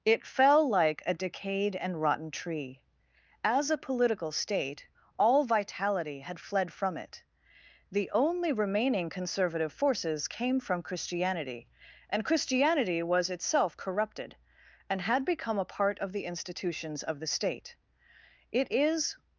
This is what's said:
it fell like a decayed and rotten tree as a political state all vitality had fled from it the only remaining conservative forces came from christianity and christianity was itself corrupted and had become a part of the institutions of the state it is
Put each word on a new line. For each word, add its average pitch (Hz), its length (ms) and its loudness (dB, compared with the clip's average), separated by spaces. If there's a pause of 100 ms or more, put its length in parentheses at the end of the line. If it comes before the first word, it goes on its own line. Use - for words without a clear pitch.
it 220 220 4
fell 285 420 6
like 165 380 4
a 185 80 0
decayed 196 640 -4
and 180 260 -4
rotten 156 300 0
tree 147 500 -8 (640)
as 262 260 2
a 311 80 2
political 226 540 0
state 151 560 -4 (320)
all 254 240 6
vitality 196 800 0
had 165 180 -10
fled 190 340 -2
from 185 240 -2
it - 260 -12 (680)
the 190 180 0
only 330 420 2
remaining 208 600 0
conservative 170 600 -2
forces 165 560 0
came 254 320 -2
from 180 220 -2
christianity 175 840 -4 (420)
and 214 160 -2
christianity 254 760 2
was 175 260 2
itself 185 480 0
corrupted 190 580 -4 (540)
and 190 100 -2
had 226 240 0
become 226 360 0
a 185 100 -2
part 202 300 0
of 190 160 -6
the 202 100 -4
institutions 165 800 -6
of 151 180 -6
the 160 60 -6
state - 500 -4 (760)
it 254 220 0
is 302 460 0 (220)